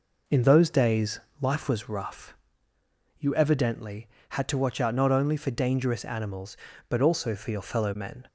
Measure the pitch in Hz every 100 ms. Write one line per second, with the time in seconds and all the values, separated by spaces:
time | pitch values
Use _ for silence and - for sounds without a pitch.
0 | _ _ _ 139 120 151 170 - 120 110
1 | 107 - _ _ 131 147 - 110 - 101
2 | 95 - - - _ _ _ _ _ _
3 | _ _ 143 147 147 143 120 113 107 104
4 | - _ _ - 135 135 131 - 120 123
5 | 135 135 143 151 - 120 127 131 127 117
6 | - 113 107 95 95 - - - _ 120
7 | 143 170 123 101 - 107 - 113 107 101
8 | 98 123 -